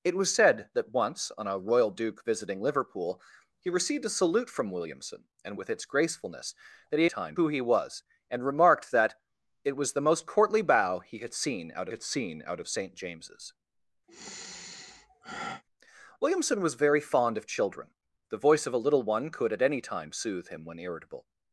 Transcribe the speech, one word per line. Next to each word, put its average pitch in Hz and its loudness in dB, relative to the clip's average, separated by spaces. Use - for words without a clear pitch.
It 175 0
was 190 0
said 143 6
that - 0
once, 110 0
on 107 -8
a 98 -2
Royal 110 4
Duke 107 -6
visiting 98 -4
Liverpool, 101 -2
he - -6
received 185 -2
a 214 -4
salute 196 0
from 110 -4
Williamson, 82 -10
and 101 -8
with 95 -10
its 107 -6
gracefulness 117 -4
that 151 0
he 165 4
time 110 -4
who 165 2
he 147 -2
was, 113 0
and 123 -4
remarked 151 4
that 110 4
"it 139 0
was 139 -2
the 143 0
most 160 2
courtly 214 4
bow 101 4
he - -14
had 113 -10
seen 110 -6
out 90 -6
had 110 -10
seen 87 -6
out 87 -6
of - -10
Saint 95 -6
James's." - -14
Williamson 294 0
was 156 0
very 147 4
fond 120 2
of - -8
children. 95 -2
The 110 -8
voice 151 6
of 127 -4
a 120 0
little 135 4
one 110 0
could 117 0
at 92 0
any 139 2
time 78 -8
soothe 95 -6
him 80 -12
when 82 -12
irritable. 82 -12